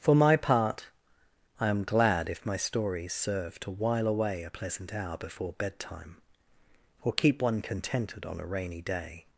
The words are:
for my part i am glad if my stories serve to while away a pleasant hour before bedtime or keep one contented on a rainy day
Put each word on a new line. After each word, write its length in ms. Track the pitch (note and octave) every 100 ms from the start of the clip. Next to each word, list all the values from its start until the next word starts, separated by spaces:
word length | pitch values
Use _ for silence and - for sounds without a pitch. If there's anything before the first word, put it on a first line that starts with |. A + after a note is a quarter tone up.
for 140 | -
my 200 | D3 D3+
part 520 | D#3 - A#2+ A2 - - _ _ _ _ _ _ _
i 80 | A2
am 160 | G#2
glad 440 | G2 A2+ A2+ F2 E2
if 160 | E2+
my 140 | A2 F#2+
stories 560 | - A#2 G#2 F2 F2+
serve 480 | - - G2 E2+ -
to 120 | -
while 360 | F#2+ A2+ A#2 A2
away 360 | G#2+ G#2+ F2+
a 60 | E2
pleasant 440 | - F#2 - F#2
hour 240 | G#2+ F#2 E2
before 340 | E2+ - F2+ -
bedtime 580 | G2+ - - E2 E2 E2+ _ _ _ _ _ _ _ _
or 100 | A#2+
keep 300 | - D3+ C3+
one 200 | B2 A2
contented 640 | - F#2+ - B2+ G#2+ -
on 140 | E2+ E2+
a 60 |
rainy 340 | E2+ F#2+ F2+ E2+
day 460 | E2+ F2+ D#2+ D#2+ _